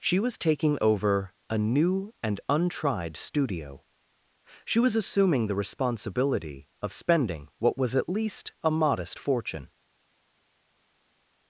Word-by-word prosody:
She 185 - +3
was 245 +3 0
taking 155 -2 +1
over 100 -3 +1
a 110 0 -2
new 170 - +1
and 105 -3 -2
untried 140 - 0
studio; 85 - -3 0.8
she 230 - +2
was 250 -3 +4
assuming 190 - +3
the 100 -1 -2
responsibility 105 - -1
of - - -4
spending 100 - +1
what 120 +4 +2
was 130 -1 0
at 135 - +1
least 215 +3 0
a 160 - +3
modest 150 - 0
fortune. 115 - -3
130 Hz, 120 wpm, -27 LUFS, 100-160 Hz, 0.8 s, was